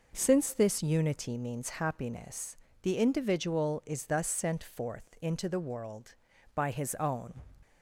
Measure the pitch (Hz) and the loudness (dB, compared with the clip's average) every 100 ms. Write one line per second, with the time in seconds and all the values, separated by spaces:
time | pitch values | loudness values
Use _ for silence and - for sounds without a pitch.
0 | _ - - 269 - - 208 - 151 160 | _ -2 6 6 6 4 4 4 2 4
1 | 156 143 - 120 120 120 - - 160 - | 4 0 -4 -4 -4 -4 -6 -2 -2 -2
2 | 123 117 123 - - - - - 185 170 | -6 -6 -10 -10 -10 -14 -20 -4 -2 2
3 | 233 285 240 180 175 165 151 151 - 151 | 2 2 2 2 2 0 0 -2 -4 -6
4 | - 156 170 - 170 165 - - 120 - | 0 0 0 -2 0 -2 -6 -6 -6 -6
5 | - - 160 165 185 185 151 120 113 107 | -14 -6 -4 -2 -2 -2 -2 -6 -6 -10
6 | 123 - _ _ - - 143 135 135 - | -14 -20 _ _ -6 -2 0 0 -4 0
7 | 151 123 117 - - - - _ | 0 0 -6 -14 -18 -20 -20 _